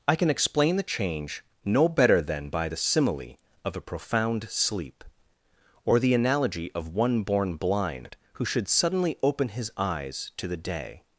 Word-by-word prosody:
I 145 - +6
can 165 0 +2
explain 150 +3 +3
the 195 - 0
change 75 - -4 0.2
no 130 +11 +4
better 135 - +5
than 75 -1 -5
by 80 +2 -2
the 80 +1 -5
simile - - +1 0.3
of - - -4
a - - -6
profound 115 -1 -2
sleep 90 - -1 0.8
or 120 - +5
the 125 0 +3
analogy 125 -8 +1
of 80 -1 -7
one 115 +1 +1
born 100 -4 0
blind 90 -8 -3 0.2
who - - -4
should - - -1
suddenly 175 -2 +3
open 140 -1 +1
his 115 +1 -6
eyes 80 -9 -4
to - - -5
the 90 - -4
day. 80 -5 -8
100 Hz, 165 wpm, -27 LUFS, 80-130 Hz, 0.8 s, I